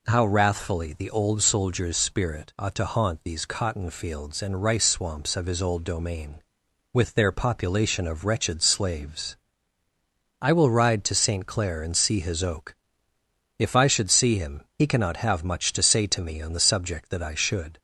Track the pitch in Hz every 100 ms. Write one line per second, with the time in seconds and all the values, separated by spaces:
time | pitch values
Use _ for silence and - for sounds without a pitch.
0 | - 120 110 104 101 98 - 90 82 78
1 | 95 110 104 107 - 107 95 90 87 85
2 | - - 87 76 - - 98 - 95 117
3 | 104 82 - 80 - - 113 107 87 -
4 | 85 76 73 - 101 92 107 113 - -
5 | 87 76 71 - 90 87 92 87 85 82
6 | 85 82 76 78 _ _ _ _ _ 123
7 | 110 - 101 - 123 - 90 101 110 -
8 | 87 78 98 110 - 78 - - 95 80
9 | 73 78 - - _ _ _ _ _ _
10 | _ _ _ _ 131 170 143 117 117 113
11 | - - - 98 90 - 101 80 80 87
12 | - 107 85 82 92 78 - _ _ _
13 | _ _ _ _ _ - 113 127 135 -
14 | 98 - 127 104 78 73 - - 151 127
15 | 92 82 117 90 87 87 - - 92 113
16 | 104 - 85 78 78 85 - 104 87 82
17 | _ 90 80 78 - 98 82 -